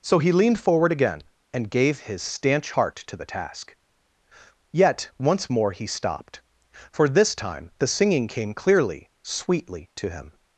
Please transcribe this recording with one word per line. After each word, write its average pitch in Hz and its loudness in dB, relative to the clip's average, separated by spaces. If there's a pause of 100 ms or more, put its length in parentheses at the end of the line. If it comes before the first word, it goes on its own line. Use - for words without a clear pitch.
So - 4
he 160 4
leaned 208 4
forward 170 4
again 113 0 (320)
and 117 -4
gave 135 0
his 98 -10
stanch - -2
heart 113 0 (120)
to - -12
the 80 -12
task. - -12 (960)
Yet 165 2 (100)
once 160 0
more 110 2
he 107 -10
stopped, - -8 (300)
for - -2
this 196 4
time 82 -10
the 131 0
singing 156 0
came 107 -6
clearly, 131 0 (120)
sweetly - -6
to 101 -6
him. 78 -12 (180)